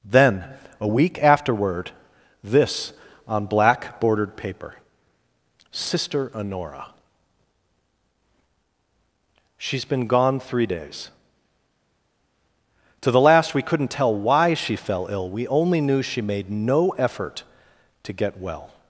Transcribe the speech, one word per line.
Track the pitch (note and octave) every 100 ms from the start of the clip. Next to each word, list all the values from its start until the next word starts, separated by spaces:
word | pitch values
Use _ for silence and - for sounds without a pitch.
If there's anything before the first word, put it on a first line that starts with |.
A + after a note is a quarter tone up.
Then, | G2+ A#2+ C#3 F#2+ - - - -
a | G#2+
week | A#2 F3 D#3+
afterward, | D3 D3 - A2 G2+ F2 - - _ _ _ _
this | G2+ C3 B2+ - - - - - -
on | G#2+ G2+
black | G#2+ G#2+ B2 - -
bordered | A#2 G#2+ G2+ -
paper: | G#2 F#2 D#2 - _ _ _ _ _ _ _ _ _
"SISTER | - - E3+ - D3 C3
HONORA: | A2+ G2+ F#2+ D#2+ C#2 - _ _ _ _ _ _ _ _ _ _ _ _ _ _ _ _ _ _ _ _ _ _ _ _ _ _ _
"She's | - C3+ -
been | C3+ A2+
gone | B2 C3 C3+
three | - B2 A2+
days. | F2 D2 - - _ _ _ _ _ _ _ _ _ _ _ _ _ _ _ _ _ _ _
To | C#3
the | B2
last | C#3+ E3 D#3
we | C#3+
couldn't | - D#3+ C3+
tell | - B2+
why | G#2+ G#2 C#3+ E3+
she | D#3 -
fell | G#2 - F#2 F2+
ill. | G2+ F#2
We | G2+ B2
only | C#3+ E3+ E3+
knew | C#3+ C3+
she | B2 -
made | G#2 G2+ F#2+
no | G#2 A2 C#3+ F3+
effort | - B2+ - F2 - - _ _ _ _ _
to | -
get | F#2+ G#2 F#2
well. | F#2 D#2 D2+ _